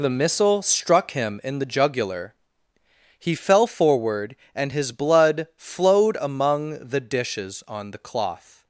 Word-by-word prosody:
The 140 - +1
missile 195 +10 +2
struck 180 -2 +3
him 110 -6 -5
in 135 +1 -6
the 135 - -3
jugular; 125 -9 -2 0.9
he 170 -1 -3
fell 200 +7 +4
forward, 130 - 0 0.2
and 140 0 -3
his 140 -3 -3
blood 155 +4 +3
flowed 195 +6 +2
among 145 0 -3
the 140 +1 -1
dishes 115 -6 -6
on 105 -1 -11
the 105 - -14
cloth. - - -8
140 Hz, 140 wpm, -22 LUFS, 120-165 Hz, 0.9 s, fell